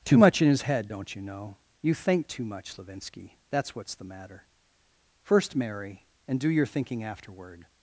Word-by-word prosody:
"Too - - +6
much 195 -6 +9
in 155 - +7
his 140 -1 +3
head, 125 -7 -2
don't 100 -2 -10
you 100 - -13
know. 100 +1 -12 0.2
You 160 +1 +2
think 180 0 0
too 125 - -8
much, 100 -3 -11
Levinsky. 95 0 -15 0.2
That's - - -3
what's - - -9
the - - -18
matter. 95 +1 -17 0.8
First 205 -5 +3
marry, 100 -6 -6 0.2
and 130 -1 -2
do 155 +4 0
your 155 -3 +3
thinking 125 -5 -5
afterward. 95 -5 -14
105 Hz, 185 wpm, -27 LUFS, 95-145 Hz, 0.8 s, much